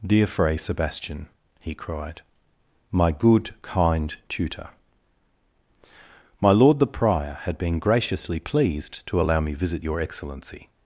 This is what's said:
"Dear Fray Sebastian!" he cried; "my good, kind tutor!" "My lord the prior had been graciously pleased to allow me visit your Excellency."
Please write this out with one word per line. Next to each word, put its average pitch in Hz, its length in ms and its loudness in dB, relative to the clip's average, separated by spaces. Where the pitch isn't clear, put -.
"Dear 104 220 4
Fray 80 320 0
Sebastian!" 78 680 -6
he 78 160 -10
cried; 78 480 -10
"my 87 200 2
good, 110 400 4
kind 82 540 0
tutor!" - 420 -6
"My 101 120 4
lord 135 280 6
the 139 80 4
prior 76 560 0
had 85 160 -4
been 85 180 -2
graciously 98 640 0
pleased 87 680 -4
to - 160 -2
allow 80 180 2
me 78 140 -2
visit 85 300 -4
your 78 180 -4
Excellency." - 720 -10